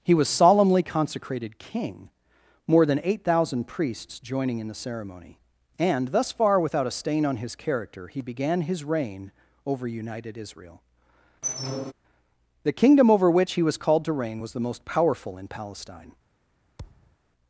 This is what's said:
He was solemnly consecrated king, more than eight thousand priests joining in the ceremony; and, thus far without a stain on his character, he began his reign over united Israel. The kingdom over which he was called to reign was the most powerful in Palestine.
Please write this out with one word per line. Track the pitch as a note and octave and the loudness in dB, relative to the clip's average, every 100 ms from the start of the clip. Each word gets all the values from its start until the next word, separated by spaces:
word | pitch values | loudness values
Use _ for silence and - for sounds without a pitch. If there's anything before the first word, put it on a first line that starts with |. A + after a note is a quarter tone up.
He | - | 4
was | E3+ C3+ | 4 4
solemnly | - F3 G3+ G3 F#3 | 6 6 8 6 4
consecrated | F3 D#3 D3+ - - C3 A2 - | 2 -2 -2 -4 -8 -8 -8 -12
king, | - A3 D3+ F#2+ F#2+ _ _ _ _ _ - | -10 -8 -8 -10 -20 _ _ _ _ _ 2
more | D#3+ | 4
than | D#3 C#3+ | 6 2
eight | F3 G#3 | 0 -2
thousand | - E3 D#3+ B2+ A2+ | 0 2 2 -2 -6
priests | - D3 A2 - - | -4 -4 -4 -12 -18
joining | A#2 C3 C3 A#2 | -8 -4 -2 -4
in | A2 | -8
the | |
ceremony; | G#2+ C3 A#2 G2+ F2+ E2 E2+ _ _ _ - | -10 -10 -8 -10 -14 -18 -20 _ _ _ -2
and, | F3+ C3+ B2+ | 0 0 0
thus | F#3 C4 | 0 -2
far | - G#3+ G3 | 0 4 4
without | D#3+ D3+ B2 | 2 0 -2
a | |
stain | - D#3 D3+ D3+ | -4 -2 0 0
on | A#2 | -2
his | A#2 - | -6 -8
character, | - B2+ G2 F#2+ F2+ | -4 -4 -4 -14 -10
he | C#3 | -10
began | B2 B2 C#3+ F3 | -10 -6 -2 -2
his | D#3 F3+ D3 | -2 -6 -2
reign | D#3+ A#2+ F#2+ F#2+ _ _ _ C#3 | -2 -2 -8 -14 _ _ _ -6
over | C3+ B2 | -4 -4
united | A2+ A2 A2 A2+ A2+ | -8 -8 -10 -12 -14
Israel. | G#2 - F2 E2+ _ _ _ _ _ _ - - C3 - - - _ _ _ _ _ _ | -16 -16 -20 -20 _ _ _ _ _ _ -6 -6 -8 -8 -10 -14 _ _ _ _ _ _
The | D3 | -6
kingdom | - A#3+ C#4+ A#3+ | 4 6 8 8
over | G#3+ F3+ | 6 6
which | E3+ F#3 | 4 2
he | - | 0
was | D#3+ - | 0 0
called | - D#3+ | 0 0
to | D#3 | 0
reign | D3+ A#2 A2 | -4 -6 -8
was | A2+ | -8
the | B2 | -6
most | A#2+ A#2+ | -6 -6
powerful | - D#3 E3 B2 - F#2 | -4 0 2 0 -8 -12
in | G2 | -12
Palestine. | B2+ G#2 F#2+ - E2+ E2 _ _ _ _ _ _ - - _ _ _ _ _ | -12 -12 -14 -16 -18 -20 _ _ _ _ _ _ -20 -20 _ _ _ _ _